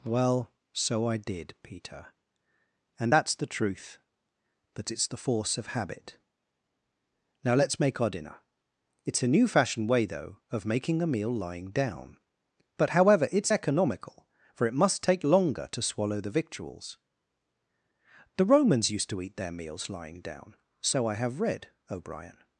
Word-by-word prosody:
"Well, 125 +1 0 0.2
so 115 0 0
I 115 -1 -1
did, 95 -7 -10
Peter, - - -16 0.9
and - - +1
that's - - +5
the - - -6
truth, 100 -4 -5 0.8
that - - -6
it's - - +1
the - - -11
force 110 -7 -1
of - - -8
habit. - - -8 1.3
Now 120 - +3
let's 140 +2 +3
make 135 -4 +1
our 115 -2 +2
dinner. 90 -7 -10 0.7
It's - - 0
a - - +2
new 225 - +5
fashioned 125 - +2
way 125 -3 +4
though, 100 0 -12
of 115 -3 -5
making 130 +9 -1
a 170 - 0
meal 115 -4 -1
lying 90 -4 -7
down; 135 -3 -4 0.6
but, - - +1
however, 195 +5 +6
it's 200 +3 +1
economical, 160 -9 -1 0.3
for 120 - 0
it 115 - -6
must 195 +6 +3
take 185 -2 +2
longer 175 -1 +3
to 120 - -6
swallow 105 -1 -2
the 100 - -7
victuals." 130 - -6 1.4
"The 190 0 +3
Romans 215 - +6
used 105 - -2
to 95 -4 -5
eat 95 +3 -12
their 95 -4 -6
meals 85 +2 -9
lying 85 -3 -12
down, - - -14 0.3
so 130 -4 +2
I 110 - -1
have 125 +4 -4
read, 225 - -3 0.2
O'Brien." - - -12
120 Hz, 155 wpm, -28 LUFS, 105-150 Hz, 1.4 s, however